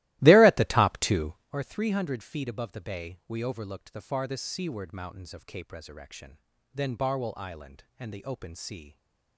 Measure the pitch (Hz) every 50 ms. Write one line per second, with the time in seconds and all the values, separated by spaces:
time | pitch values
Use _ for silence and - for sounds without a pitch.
0 | _ _ _ _ 131 143 185 220 226 185 - - 113 - - 120 104 95 - -
1 | - - 104 85 78 76 - _ _ _ - 139 131 - - - 214 226 196 202
2 | 185 143 135 117 - - - 151 135 123 104 113 117 107 - 107 85 107 98 87
3 | 85 85 90 - _ - 113 113 117 127 123 113 104 98 98 92 _ - _ 107
4 | - - 139 131 135 123 135 123 - - - - 185 170 127 104 95 82 - 95
5 | 90 90 - 98 90 80 - 80 - - - 98 80 _ - 80 73 - 73 76
6 | 69 - - - - 69 69 - _ _ _ _ _ _ _ 135 139 131 120 -
7 | 135 131 135 135 123 113 - - 98 92 85 78 73 67 67 - - _ _ _
8 | 127 110 101 101 - 135 131 - - 87 85 - - - 113 87 76 73 - _
9 | _ _ _ _ _ _ _